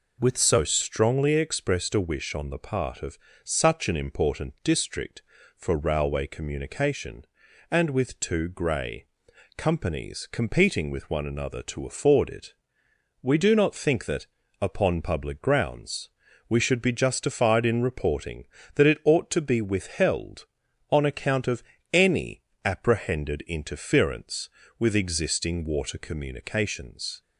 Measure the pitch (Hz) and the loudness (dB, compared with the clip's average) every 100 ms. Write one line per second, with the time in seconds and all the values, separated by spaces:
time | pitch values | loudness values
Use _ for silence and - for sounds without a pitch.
0 | _ _ 123 - - - 76 - - - | _ _ 0 2 4 4 2 -2 -2 2
1 | 110 135 143 151 156 - - 90 - 110 | 2 4 2 2 0 -4 0 0 0 -2
2 | 85 69 - 78 71 69 - 104 69 - | 0 -4 -4 -6 -6 -8 -6 -4 -4 -6
3 | 71 - _ - - - 160 160 - 80 | -10 -10 _ -20 -6 2 2 2 -2 -2
4 | 71 - 78 - 69 - - 160 - - | -2 0 0 0 -8 -4 0 0 -2 -8
5 | - - _ - - _ - 80 78 76 | -10 -14 _ -20 -20 _ -2 0 2 2
6 | 73 71 69 - 76 71 69 - 143 139 | 2 0 -4 -8 -6 -6 -8 -2 -2 -2
7 | 64 57 - _ _ - _ 165 165 131 | -10 -14 -20 _ _ -20 _ 0 2 0
8 | 127 - - 85 82 90 82 76 62 55 | -2 -4 -2 0 -2 -2 -2 0 -4 -10
9 | _ _ _ _ _ - 160 165 90 73 | _ _ _ _ _ -2 -2 0 -2 -4
10 | 52 - - - 113 - 202 - 73 69 | -8 -12 -10 -4 0 4 4 2 -4 -6
11 | - 78 73 71 69 64 - - 67 - | -4 -4 -4 -6 -6 -8 -10 -10 -10 0
12 | 143 139 87 - - _ _ _ _ _ | 4 4 2 -6 -16 _ _ _ _ _
13 | _ _ 123 156 196 220 196 - - 120 | _ _ 0 2 4 4 2 0 -2 0
14 | - 69 - _ _ _ 98 - 95 87 | -2 -6 -6 _ _ _ -4 2 2 2
15 | - 78 69 71 - 139 76 60 52 - | -2 -2 -4 -4 0 0 0 -8 -12 -12
16 | - _ _ _ _ 117 - 123 123 120 | -14 _ _ _ _ 2 2 2 0 2
17 | 131 127 - - 117 113 120 117 127 - | 0 0 -4 2 4 4 4 2 0 0
18 | 92 71 - 60 - - - - 147 151 | 0 0 -6 -12 -16 -20 -8 4 6 6
19 | 151 165 - 180 139 120 98 95 - - | 4 4 4 -4 0 0 2 -2 -4 0
20 | 185 73 50 50 - _ _ _ _ 147 | 2 2 -6 -16 -20 _ _ _ _ 2
21 | 147 - 139 135 127 123 - _ _ 170 | 2 0 0 0 0 -4 -6 _ _ 4
22 | 190 127 60 50 _ _ 101 92 - 110 | 4 2 -2 -12 _ _ -4 0 2 2
23 | - 80 73 73 - 80 73 76 - 147 | 2 -4 -2 -6 -4 -6 -6 -10 2 2
24 | 80 58 - - - _ - _ 117 104 | 2 -2 -10 -12 -12 _ -20 _ 2 2
25 | 92 82 78 - 85 87 78 73 69 - | 0 -2 -2 -2 -2 -2 -2 -2 -4 -10
26 | - 80 67 64 - 107 104 - 62 50 | -8 -8 -8 -10 -6 -4 -2 -6 -12 -12
27 | - - _ | -12 -12 _